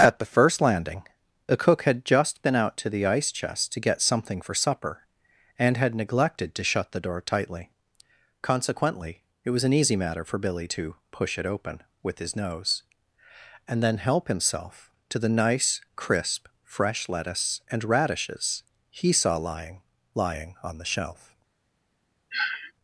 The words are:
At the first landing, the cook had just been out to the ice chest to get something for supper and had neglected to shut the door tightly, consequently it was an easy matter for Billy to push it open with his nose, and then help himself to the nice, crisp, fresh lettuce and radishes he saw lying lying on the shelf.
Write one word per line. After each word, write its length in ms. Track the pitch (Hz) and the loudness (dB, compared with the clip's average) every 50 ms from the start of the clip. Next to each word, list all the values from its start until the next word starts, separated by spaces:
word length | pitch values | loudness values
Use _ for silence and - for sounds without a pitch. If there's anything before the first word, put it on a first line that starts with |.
At 160 | 123 120 - | 6 6 4
the 80 | _ 110 | _ -8
first 360 | - - 120 127 165 - - | 2 6 6 6 6 6 4
landing, 420 | 151 127 104 87 82 82 80 95 - - _ _ _ _ _ _ _ | 4 4 4 2 0 -4 -8 -10 -14 -16 _ _ _ _ _ _ _
the 120 | - 131 - | 0 0 4
cook 240 | - - 170 - | 6 6 6 6
had 240 | - 151 123 123 - | 4 0 0 0 2
just 360 | - 131 135 147 - - _ | 4 4 4 4 2 -4 _
been 140 | - 143 131 | 0 2 2
out 220 | 120 110 - - - | 4 2 0 -2 -4
to 120 | - 104 | -6 -4
the 140 | 104 101 98 | 0 0 2
ice 260 | 95 98 139 147 - | 2 2 2 0 -4
chest 440 | - - - 85 - - - - - | -6 -6 -8 -6 -4 -4 -6 -4 -6
to 100 | - - | -2 0
get 160 | 113 - - | 0 0 2
something 400 | - - 127 113 - - 101 | 2 2 2 0 0 -4 -8
for 160 | 90 - - 98 | -8 -6 -6 -4
supper 540 | - - 147 135 - - 78 73 - _ _ _ _ _ _ _ _ _ _ _ | 0 0 0 -2 -2 -4 -8 -8 -8 _ _ _ _ _ _ _ _ _ _ _
and 180 | - 123 123 123 | 2 2 2 4
had 200 | 117 135 123 113 | 2 0 0 0
neglected 580 | 110 107 98 120 123 147 160 - - - 80 _ | -2 -4 0 2 2 2 0 0 -6 -8 -6 _
to 160 | - 92 - | -4 -2 0
shut 220 | - 107 90 _ | 0 0 -2 _
the 80 | - 90 | -8 -6
door 200 | 87 95 87 90 | -6 -4 -6 -6
tightly, 520 | - - 107 104 98 - 90 85 85 _ _ _ _ _ _ _ - _ _ _ _ _ _ _ - | -4 -2 -2 -2 -2 -4 -8 -12 -12 _ _ _ _ _ _ _ -20 _ _ _ _ _ _ _ -2
consequently 800 | - 127 127 - - 127 - 151 151 - 90 82 80 85 _ _ _ _ _ _ | 0 0 0 0 -4 -2 0 0 -2 -2 -4 -10 -10 -12 _ _ _ _ _ _
it 60 | 123 | -2
was 140 | 123 123 127 | 0 2 2
an 100 | 131 135 | 4 4
easy 220 | 151 147 - 110 | 4 4 4 2
matter 280 | 95 92 82 82 85 85 | 0 0 -2 -2 -6 -4
for 140 | - - | -4 -4
Billy 300 | 98 101 98 90 87 85 | -2 -2 -2 -2 -4 -6
to 300 | 87 - - 82 78 - _ _ _ | -6 -6 -6 -6 -6 -8 _ _ _
push 260 | - - 92 - - - | -4 -4 -4 -2 -2 -4
it 80 | 85 | -4
open 360 | 90 101 101 _ 80 78 78 - _ _ _ | -4 -4 -4 _ -10 -10 -10 -16 _ _ _
with 160 | - 95 - - | -6 -6 -6 -4
his 180 | 90 85 - | -8 -6 -6
nose, 460 | 107 104 90 85 80 95 - - - _ _ _ _ _ _ _ _ _ - - - - - - - _ | -4 -4 -4 -6 -6 -4 -4 -4 -4 _ _ _ _ _ _ _ _ _ -20 -20 -20 -20 -20 -20 -20 _
and 160 | - 120 117 | -2 0 2
then 140 | 117 113 110 | 2 2 0
help 320 | 98 - 131 139 175 - - | 2 2 2 2 2 0 -2
himself 640 | 110 87 - - - 80 85 92 - - - _ _ _ _ _ | -2 0 0 -2 -2 -2 -8 -10 -18 -20 -20 _ _ _ _ _
to 100 | - 120 | -4 0
the 120 | 117 110 | 2 2
nice, 500 | 113 113 110 113 120 135 - - - - - _ _ | 4 4 4 2 2 2 0 -2 -2 -4 -10 _ _
crisp, 520 | - - - 104 85 80 - - - _ - _ _ | -12 0 0 0 0 0 -4 -8 -8 _ -20 _ _
fresh 460 | _ - - - 101 104 113 - - - | _ -12 -2 0 0 0 0 -4 -6 -4
lettuce 540 | 90 85 80 87 90 - - - - - _ - | -4 -4 -4 -6 -6 -4 -4 -4 -6 -8 _ -6
and 120 | - 113 | -6 -4
radishes 840 | 113 107 113 131 160 135 95 - - - - - - - - - _ _ _ _ _ _ | 0 2 2 4 4 2 -2 -4 -6 -8 -8 -6 -4 -6 -6 -6 _ _ _ _ _ _
he 240 | _ - - 175 175 | _ 0 2 2 2
saw 240 | - - 95 85 80 | 4 4 2 2 0
lying 440 | 80 85 78 82 82 80 90 92 _ _ _ _ _ _ _ | -2 -4 -6 -8 -10 -12 -14 -18 _ _ _ _ _ _ _
lying 420 | 113 98 87 80 78 78 85 92 - | 0 0 0 -2 -4 -8 -12 -14 -12
on 160 | - 87 85 78 | -10 -10 -10 -8
the 120 | 85 - | -8 -6
shelf. 460 | - - 85 - - - - _ _ _ _ _ _ _ _ _ _ _ _ _ _ _ _ _ _ _ _ _ - - - - - - - - _ _ | -4 -4 -4 -6 -8 -14 -20 _ _ _ _ _ _ _ _ _ _ _ _ _ _ _ _ _ _ _ _ _ -4 -2 -2 -2 -4 -8 -12 -18 _ _